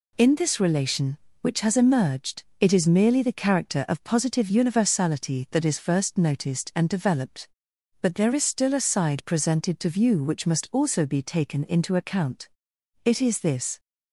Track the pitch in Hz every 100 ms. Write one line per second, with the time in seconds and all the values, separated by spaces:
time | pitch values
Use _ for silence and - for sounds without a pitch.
0 | _ - 247 285 349 - 185 151 135 -
1 | 139 143 - _ - - 220 247 247 262
2 | 165 135 - - _ _ 196 190 160 175
3 | 220 254 247 - 196 185 - 143 - 170
4 | - 233 247 247 190 208 254 226 202 -
5 | 175 147 - 131 131 160 160 147 - 175
6 | 196 - 165 139 139 131 - 165 165 190
7 | 202 147 131 - - _ _ _ _ _
8 | 185 175 220 285 - - 262 277 - 208
9 | 160 143 - 165 165 160 - 160 170 175
10 | 240 185 135 - 170 160 - 254 294 -
11 | 143 139 - 170 147 143 147 175 - 180
12 | - 196 143 - - _ _ _ _ _
13 | 240 233 254 208 170 127 - - _ _
14 | _